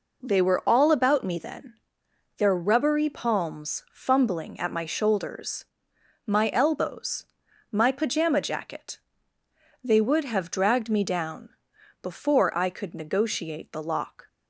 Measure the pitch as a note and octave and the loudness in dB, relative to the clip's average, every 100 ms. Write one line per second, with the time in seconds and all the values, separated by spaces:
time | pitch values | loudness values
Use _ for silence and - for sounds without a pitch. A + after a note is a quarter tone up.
0 | _ _ A#3+ G3 F3+ F#3 - A#3 D4+ D4 | _ _ 0 2 2 2 4 4 4 4
1 | B3+ D4 F#3+ E3+ - - - - _ _ | 4 2 0 -4 -6 -14 -16 -20 _ _
2 | _ _ _ _ G#3 F#3 F3 A#3 D4 D4+ | _ _ _ _ 2 2 2 2 2 0
3 | D4+ - A#3+ G#3+ E3 D#3 D3+ - _ - | -2 -2 0 0 -2 -6 -10 -10 _ -10
4 | - C4 A#3 E3+ D#3 F3 F3 F3 E3 - | 2 4 4 0 -6 -6 -4 -4 -6 0
5 | G#3+ G#3 D3+ - - - - _ _ _ | 2 2 -2 -8 -10 -12 -16 _ _ _
6 | _ _ - G3+ A3 - D4 D#4 - - | _ _ -2 0 2 2 2 2 -4 -4
7 | - - - _ _ _ _ G#3 A#3+ C4+ | -10 -10 -12 _ _ _ _ 0 0 0
8 | D4+ D#4 E4 A#3+ - D3 - - - - | -2 0 2 0 -2 -8 -8 -16 -16 -18
9 | _ _ _ _ _ _ _ _ B3 A3 | _ _ _ _ _ _ _ _ 2 2
10 | A3 D#4 C#4+ A3 E3+ - G3 B3 A3 G#3+ | 4 0 0 -4 -2 0 2 2 0 0
11 | F#3+ F3+ D#3+ D#3+ - _ _ _ - _ | 0 -2 -4 -8 -16 _ _ _ -20 _
12 | F3+ - - C#4+ F#3+ - F3+ - F3+ E3 | -10 -4 2 4 4 2 -2 -4 -8 -8
13 | D3+ F#3+ A3 - D#3+ D#3 - D#3 D#3 D#3 | -2 0 0 -2 -6 -8 -8 -8 -2 -2
14 | - - - _ | -4 -12 -20 _